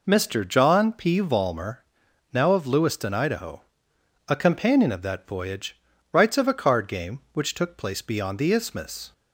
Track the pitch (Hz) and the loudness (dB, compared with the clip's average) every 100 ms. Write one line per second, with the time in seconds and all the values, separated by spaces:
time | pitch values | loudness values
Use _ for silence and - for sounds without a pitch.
0 | - 208 - 113 92 131 139 185 220 220 | 4 2 2 -4 0 4 6 4 2 0
1 | 175 180 185 113 92 82 95 113 _ _ | 0 0 0 0 0 -4 -8 -10 _ _
2 | _ _ _ 123 151 190 139 139 160 - | _ _ _ 0 2 2 2 2 2 -2
3 | 104 101 147 101 82 73 _ _ _ _ | -4 -2 -2 -4 -8 -14 _ _ _ _
4 | _ _ - 139 175 170 220 277 185 92 | _ _ -4 2 2 2 2 4 4 0
5 | 95 92 - 95 92 98 - _ _ _ | -4 -6 -6 -8 -6 -8 -10 _ _ _
6 | _ 160 220 277 269 262 143 120 101 92 | _ 2 2 2 -2 0 2 2 -2 -8
7 | 87 131 _ 156 143 - 175 - 98 98 | -8 -10 _ -6 -6 -4 -8 -6 -8 -8
8 | - 107 98 101 156 226 226 - 78 - | -6 -4 -4 -2 0 0 -2 -10 -10 -14
9 | - _ _ | -16 _ _